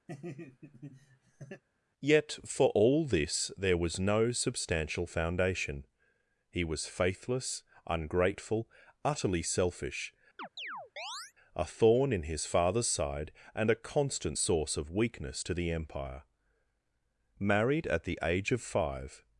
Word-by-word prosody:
Yet 150 Hz, +2 st, +4 dB
for -, -, +3 dB
all 150 Hz, +6 st, +5 dB
this 75 Hz, -, +1 dB
there 95 Hz, -2 st, +3 dB
was 85 Hz, +1 st, -2 dB
no 105 Hz, +5 st, +3 dB
substantial 90 Hz, -, -1 dB
foundation. 85 Hz, -4 st, -1 dB, 0.6 s
He 90 Hz, -, -1 dB
was 80 Hz, -3 st, -3 dB
faithless, 110 Hz, +8 st, -2 dB, 0.2 s
ungrateful, 90 Hz, +7 st, 0 dB, 0.4 s
utterly 105 Hz, -, 0 dB
selfish, 90 Hz, +1 st, -1 dB, 1.4 s
a -, -, -1 dB
thorn 120 Hz, +4 st, +5 dB
in 90 Hz, -7 st, -1 dB
his 80 Hz, -2 st, -3 dB
father's 115 Hz, +8 st, +2 dB
side 70 Hz, -6 st, -1 dB, 0.2 s
and 110 Hz, +2 st, +2 dB
a 115 Hz, -, +6 dB
constant 145 Hz, -3 st, -2 dB
source -, -, +2 dB
of 75 Hz, -, -5 dB
weakness 100 Hz, -, -2 dB
to -, -, -3 dB
the 85 Hz, 0 st, -2 dB
empire. 70 Hz, -5 st, -7 dB, 1.1 s
Married 105 Hz, -, +3 dB
at -, -, 0 dB
the -, -, -4 dB
age 95 Hz, +8 st, +1 dB
of 125 Hz, -, +1 dB
five 65 Hz, -2 st, -4 dB
90 Hz, 110 wpm, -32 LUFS, 80-115 Hz, 1.4 s, a